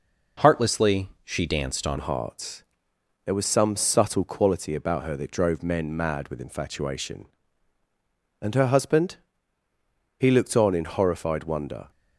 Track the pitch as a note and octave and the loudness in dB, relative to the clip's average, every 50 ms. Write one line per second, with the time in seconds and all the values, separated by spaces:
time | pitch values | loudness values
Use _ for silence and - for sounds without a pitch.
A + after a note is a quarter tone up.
0 | _ _ _ _ _ _ _ - - D3 - - A#2+ A2 - - A2+ G#2 G2 F#2+ | _ _ _ _ _ _ _ 4 6 6 6 6 0 -2 2 2 4 4 4 2
1 | F#2+ F#2+ - _ _ - - - F2 D2+ - D2+ C2+ C2 - - - D2+ C#2 - | -2 -6 -14 _ _ -6 -2 -2 -2 0 0 -2 -2 -4 -6 -4 -4 -4 -4 -4
2 | - - C#2 B1 A1+ - _ - - - - - _ _ _ _ _ _ _ _ | -4 -4 -4 -4 -4 -6 _ -12 -14 -14 -14 -16 _ _ _ _ _ _ _ _
3 | _ _ _ _ _ G2+ G2 G2 G2 - - A2+ G#2+ G#2+ G#2 - - - - A#2 | _ _ _ _ _ -2 -2 -2 -2 2 2 2 2 2 2 0 0 2 4 4
4 | G#2 - - G2 F2+ - - - G#2+ G2 F2+ - - - D2+ D2 - E2 E2+ C#2+ | 2 4 0 -2 -2 -2 0 2 2 2 2 0 -4 -6 -6 -4 -2 -2 -4 -4
5 | C2+ D#2+ D2+ C2+ C#2+ - - - F2+ F2 E2 D2+ - E2+ E2+ E2 D#2+ D2+ D#2 D#2+ | -4 -6 -6 -6 -8 -8 -2 0 0 0 0 -2 -2 -2 -2 -2 -2 -4 -4 -4
6 | E2 D#2+ D2+ C#2 C#2 - C2 A#1+ B1 - - - C#2+ C#2 - - D2 C#2 C2+ B1+ | -2 -4 -4 -6 -8 -10 -10 -12 -12 -10 -8 -8 -8 -8 -6 -6 -4 -4 -4 -6
7 | - - - G1+ G#1 _ _ _ _ _ _ _ _ _ _ _ _ _ _ _ | -8 -10 -12 -14 -16 _ _ _ _ _ _ _ _ _ _ _ _ _ _ _
8 | _ _ _ _ _ _ _ _ - G#2+ G#2 C3 C3+ B2 C3 C#3 - - - D#3 | _ _ _ _ _ _ _ _ -6 -2 0 2 2 4 4 2 4 4 2 2
9 | E3+ F#3+ - _ _ _ _ _ _ _ _ _ _ _ _ _ _ _ _ _ | 2 0 -6 _ _ _ _ _ _ _ _ _ _ _ _ _ _ _ _ _
10 | _ _ _ _ - C3 B2+ B2 - - - A#2+ G#2+ G2+ F#2 E2+ E2 - - - | _ _ _ _ 2 4 4 4 2 4 4 4 4 4 2 0 -4 -4 -2 0
11 | G2 F2+ E2+ - - E2 D#2+ D#2 D2 D#2+ D#2 D2+ D2 C2+ C2 G#1 G1+ - _ _ | 0 0 0 -2 -4 -4 -4 -4 -4 -4 -4 -4 -4 -8 -10 -12 -14 -16 _ _
12 | _ _ _ | _ _ _